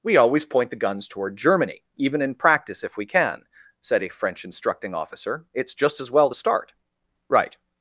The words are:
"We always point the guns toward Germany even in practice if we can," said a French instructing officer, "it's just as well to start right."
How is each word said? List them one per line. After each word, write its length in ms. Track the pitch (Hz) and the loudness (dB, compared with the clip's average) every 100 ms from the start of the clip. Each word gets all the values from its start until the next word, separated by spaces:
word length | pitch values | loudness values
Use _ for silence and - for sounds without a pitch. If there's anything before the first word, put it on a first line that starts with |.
"We 140 | 226 175 | 4 6
always 280 | 120 151 | 6 4
point 240 | - 127 123 | 2 0 0
the 60 | |
guns 320 | 113 101 98 - | -2 -4 -4 -8
toward 300 | 98 98 101 | -6 -6 0
Germany 460 | 131 185 - - _ - | 2 2 0 -6 _ -4
even 240 | 135 147 | -2 -2
in 140 | 135 | -4
practice 480 | 127 170 151 - 95 | 2 2 2 -2 -10
if 140 | 101 - | -8 -8
we 80 | |
can," 380 | 104 185 139 64 _ _ - _ | 0 0 0 -4 _ _ -20 _
said 240 | - 110 | -2 -2
a 60 | 92 | -2
French 340 | - 98 87 | -4 -6 -6
instructing 500 | 95 87 113 - 104 | -12 -6 -6 -4 -6
officer, 520 | 85 76 - 101 143 _ | -6 -8 -10 -8 -8 _
"it's 200 | 123 131 | -8 -8
just 260 | - 143 - | -2 -2 -2
as 120 | 123 | 0
well 180 | 139 143 | 2 2
to 80 | |
start 400 | 123 226 - - _ _ _ _ _ _ | 0 -2 -2 -4 _ _ _ _ _ _
right." 280 | 120 - - _ _ | 0 0 -10 _ _